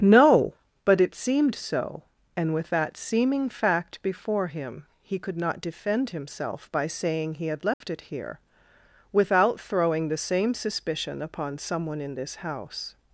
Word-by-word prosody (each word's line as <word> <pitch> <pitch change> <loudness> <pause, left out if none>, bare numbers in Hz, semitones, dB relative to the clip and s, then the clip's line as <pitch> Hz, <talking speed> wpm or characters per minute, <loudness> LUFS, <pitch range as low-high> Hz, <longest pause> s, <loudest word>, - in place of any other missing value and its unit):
"No, 240 +9 +9 0.3
but 195 -1 +6
it 185 - +5
seemed 275 +1 +2
so. - - -4 0.3
And 165 -2 0
with 160 +1 -2
that 160 -3 0
seeming 260 +4 +1
fact 175 -7 0
before 195 0 -1
him, 145 -3 -9 0.2
he 190 -2 -5
could 190 -1 -6
not 170 -1 -2
defend 205 +9 -2
himself 145 -3 -7
by 150 -2 0
saying 160 -1 -2
he 160 +1 -5
had 155 +3 -4
left 220 +6 -1
it - - -7
here - - -8 0.7
without 200 +2 +5
throwing 165 -5 +1
the 155 +1 -1
same 185 +8 +1
suspicion 200 -12 -3
upon 150 -2 -6
someone 160 -1 -4
in 140 -1 -7
this 130 +2 -6
house." - - -8
170 Hz, 155 wpm, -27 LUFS, 155-205 Hz, 0.7 s, No